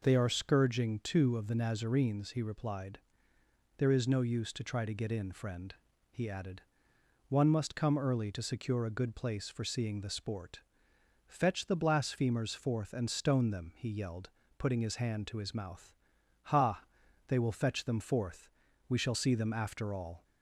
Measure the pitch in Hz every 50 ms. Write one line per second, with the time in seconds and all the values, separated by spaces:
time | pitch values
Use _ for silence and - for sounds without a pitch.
0 | - 139 131 127 120 123 - - - - 151 139 135 127 113 123 120 110 110 107
1 | _ - - 170 143 123 120 113 104 101 117 113 117 113 113 104 113 113 123 139
2 | 135 113 104 104 98 - - 123 113 107 104 - - 113 101 95 95 98 98 -
3 | _ _ _ _ _ _ _ _ _ _ _ _ _ _ _ - 143 135 135 131
4 | 117 127 135 131 123 120 120 117 110 - - - 123 - - 120 113 107 110 101
5 | 117 110 117 113 101 92 90 - - 104 90 87 92 98 - _ _ _ _ _
6 | _ _ _ - 120 107 98 95 92 92 92 92 - _ _ _ _ _ _ _
7 | _ _ _ _ _ _ 135 139 147 156 156 160 147 - - - 156 151 143 147
8 | 139 131 127 117 107 104 98 - 110 - 127 110 - - 127 120 117 113 107 -
9 | 127 127 110 - - 123 107 101 - - - - 110 - - 127 117 110 104 104
10 | 95 101 - - _ - 107 92 87 - - - _ _ _ _ _ _ _ _
11 | _ _ _ _ _ _ - - 165 180 - - - - 196 165 165 160 156 151
12 | 131 - - - 139 123 117 117 113 104 - - - 139 120 113 104 - - 127
13 | 120 113 - - - 151 139 131 120 113 104 90 82 85 - - - 113 104 104
14 | 101 90 82 90 95 - _ _ _ _ _ _ - 135 127 117 113 110 - -
15 | 123 117 110 107 104 - - 110 101 98 - 113 98 90 85 - - - _ _
16 | _ _ _ _ _ _ _ _ _ - - 147 135 117 98 - - _ _ _
17 | _ _ _ _ _ - 135 123 117 113 107 - - 127 - - - - 117 110
18 | - - 143 120 101 87 - - - _ _ _ _ _ _ _ _ _ 127 117
19 | - 131 117 - - 139 123 110 110 110 110 113 110 - - - 113 104 101 95
20 | 87 82 85 85 _ _ _ _